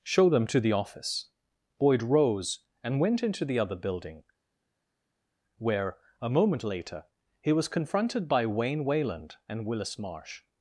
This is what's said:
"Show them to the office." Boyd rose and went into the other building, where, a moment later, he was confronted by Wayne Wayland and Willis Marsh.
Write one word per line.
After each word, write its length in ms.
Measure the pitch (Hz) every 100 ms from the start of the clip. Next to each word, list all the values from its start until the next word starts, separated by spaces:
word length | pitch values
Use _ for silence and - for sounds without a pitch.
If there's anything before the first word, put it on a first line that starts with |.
"Show 260 | - - 185
them 180 | 135 110
to 120 | 135
the 120 | 110
office." 580 | 101 101 - - - - _ _ _ _ _
Boyd 240 | 143 127
rose 640 | 113 151 139 101 87 - _ _
and 160 | 120 135
went 220 | 180 233
into 240 | 226 190
the 140 | 147 123
other 160 | 101
building, 480 | 92 98 90 82 80 _ _ _ _ _ _ _ _ _ _ _ _ _ _
where, 380 | 113 104 98 - _ _
a 80 | 120
moment 360 | 135 214 139
later, 400 | 110 92 - 85 - _ _ _
he 120 | 151
was 160 | 156 156
confronted 580 | 170 151 196 233 247 156
by 180 | 135
Wayne 380 | 113 107 120 151
Wayland 540 | 135 151 135 82 95 - -
and 180 | 107
Willis 320 | 107 117 95 -
Marsh. 440 | 98 80 - - _ _